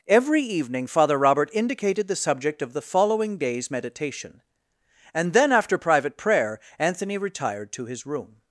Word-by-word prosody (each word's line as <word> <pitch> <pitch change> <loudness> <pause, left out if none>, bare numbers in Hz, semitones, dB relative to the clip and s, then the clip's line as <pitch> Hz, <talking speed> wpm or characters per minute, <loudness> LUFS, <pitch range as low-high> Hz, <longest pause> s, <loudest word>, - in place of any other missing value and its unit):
Every 275 +9 +5
evening 145 - -4
Father 150 0 +4
Robert 140 +1 +4
indicated 215 -3 -1
the 195 - -2
subject 150 -1 -1
of 130 -4 -6
the 150 - -4
following 210 +3 +1
day's 120 -5 -3
meditation; 130 +1 -7 0.7
and 165 +2 -1
then 265 +4 +6
after 210 -6 +4
private 145 -4 +2
prayer 110 - +1 0.2
Anthony 185 +5 -1
retired 105 - -5
to 125 - -7
his 125 +1 -10
room. 135 -6 -8
160 Hz, 155 wpm, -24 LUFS, 130-205 Hz, 0.7 s, then